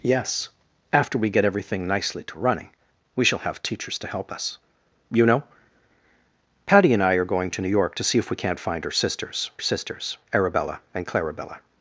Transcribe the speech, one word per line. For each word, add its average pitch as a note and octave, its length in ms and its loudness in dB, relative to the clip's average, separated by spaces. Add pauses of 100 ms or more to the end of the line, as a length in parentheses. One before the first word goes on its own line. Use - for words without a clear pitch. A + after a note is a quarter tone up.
"Yes. - 480 0 (440)
After C#3+ 240 4
we G#2+ 120 2
get G2+ 160 4
everything F#2+ 420 -2
nicely F#2+ 360 -4
to - 160 -14
running A2 300 -2 (460)
we B2+ 100 2
shall - 140 0
have - 220 -6
teachers - 380 -8
to F2 80 -10
help - 240 -8
us, - 260 -8 (540)
you A2+ 140 6
know A#2+ 180 4 (1200)
Patty F#3+ 280 8
and G2+ 100 4
I F#2 120 4
are F2+ 100 2
going F#2 260 0
to - 100 -6
New F#2 80 -2
York G2 260 2
to - 80 -6
see - 140 2
if G#2+ 120 2
we F#2+ 60 -2
can't F2+ 240 -2
find E2 240 -4
her D2 80 -6
sisters - 680 -4
sisters, - 580 -6 (140)
Arabella E2 460 0 (160)
and F2+ 100 -4
Clarabella." D#2 520 -4 (240)